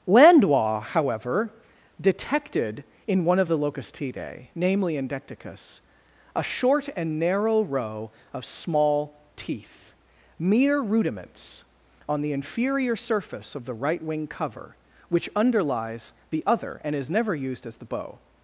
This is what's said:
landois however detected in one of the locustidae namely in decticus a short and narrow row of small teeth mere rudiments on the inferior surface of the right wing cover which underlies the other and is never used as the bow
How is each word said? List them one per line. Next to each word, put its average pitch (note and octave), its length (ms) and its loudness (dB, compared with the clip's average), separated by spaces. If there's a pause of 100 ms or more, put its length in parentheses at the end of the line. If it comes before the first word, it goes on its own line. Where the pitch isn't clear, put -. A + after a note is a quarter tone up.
landois F3+ 720 8
however C#3 720 -2 (460)
detected D3 840 -2 (220)
in F#3 200 2
one F3+ 120 4
of F3+ 120 2
the E3 100 2
locustidae B2+ 960 -6
namely F3+ 400 0
in C3+ 120 -4
decticus - 760 -12 (520)
a D3+ 100 -2
short C#4 540 2
and D#3+ 220 -2
narrow G#3 460 2
row A2+ 480 -4 (200)
of C3 140 -8
small D3+ 920 0
teeth - 580 -10 (440)
mere B3+ 420 4
rudiments F#3+ 840 -4 (440)
on D3 140 -2
the D3 120 -2
inferior B3 600 -2
surface F#3+ 600 -6
of B2+ 100 -10
the B2+ 80 -8
right C#3+ 300 -2
wing D#3 240 -4
cover - 480 -10 (340)
which E3+ 260 0
underlies C#3+ 760 0 (160)
the D#3+ 160 -2
other F3+ 380 -2
and D3+ 120 -2
is C3 140 -4
never G#3+ 260 0
used C3 300 -6
as A#2 120 -12
the - 80 -14
bow A2 340 -8 (240)